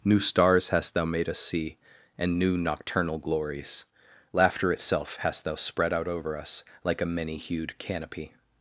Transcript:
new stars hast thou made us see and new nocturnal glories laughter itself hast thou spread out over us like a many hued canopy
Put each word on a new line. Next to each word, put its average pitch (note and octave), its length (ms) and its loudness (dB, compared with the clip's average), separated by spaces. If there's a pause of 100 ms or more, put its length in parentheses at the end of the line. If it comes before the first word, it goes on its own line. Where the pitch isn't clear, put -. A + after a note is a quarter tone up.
new G#2 160 6
stars F#2 500 4
hast - 260 0
thou E2+ 100 0
made E2 240 -2
us F2+ 80 -4
see D#2+ 400 -4 (400)
and F2 220 0
new F#2 180 2
nocturnal E2 640 -2
glories D2 680 -4 (480)
laughter F#2 360 4
itself - 500 -2
hast - 260 -2
thou D#2 100 -2
spread E2+ 380 -2
out E2+ 160 -2
over D#2 260 -4
us - 300 -6 (180)
like F2 160 0
a F2+ 60 -2
many D#2+ 320 -2
hued D#2+ 400 -6
canopy D#2+ 560 -8 (260)